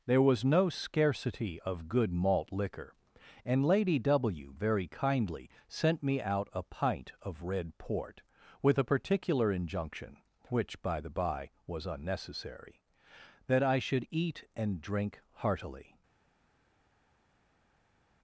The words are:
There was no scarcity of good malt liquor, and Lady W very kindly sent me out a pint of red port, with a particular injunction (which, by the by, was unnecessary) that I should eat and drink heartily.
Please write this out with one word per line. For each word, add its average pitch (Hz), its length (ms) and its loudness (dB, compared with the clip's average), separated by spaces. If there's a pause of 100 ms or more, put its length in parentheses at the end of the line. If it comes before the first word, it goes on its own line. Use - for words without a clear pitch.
There 127 140 6
was 131 220 6
no 160 240 4
scarcity 127 920 -2
of 87 260 -6
good 113 240 2
malt 87 400 2
liquor, 95 440 -6 (500)
and 131 180 2
Lady 180 360 2
W 107 580 0
very 101 300 0
kindly 107 600 -2 (200)
sent 160 340 0
me 139 180 0
out 98 340 -2
a 92 100 -4
pint - 560 -4
of 82 220 -8
red 87 340 -4
port, - 460 -6 (400)
with 139 160 4
a 135 60 2
particular 135 680 2
injunction 87 680 -4 (320)
(which, 120 320 -2
by 82 180 -2
the 76 100 -10
by, 76 400 -2 (160)
was 82 180 -6
unnecessary) 78 960 -8 (680)
that 131 160 4
I 135 160 4
should 131 320 0
eat 165 320 -2 (100)
and 104 260 -2
drink 101 400 -4 (120)
heartily. 82 640 -4 (2250)